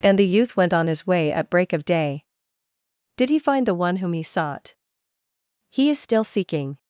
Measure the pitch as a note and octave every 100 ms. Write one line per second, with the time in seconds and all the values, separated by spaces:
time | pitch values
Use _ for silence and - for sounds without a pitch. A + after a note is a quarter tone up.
0 | G3+ G3 G3 G3+ A#3+ - F3+ F3 D#3+ D#3+
1 | - F3+ D3+ D#3+ - F3 F3+ D#3+ D3+ E3+
2 | D3 C#3+ _ _ _ _ _ _ _ _
3 | _ - B3+ D4+ D4+ C#4 A3+ F3 F3 F#3
4 | F3+ E3 D#3+ - D3+ C#3 - _ _ _
5 | _ _ _ _ _ _ _ - C#4+ D4
6 | - A3 A3 G#3 F#3 D#3 C#3 C#3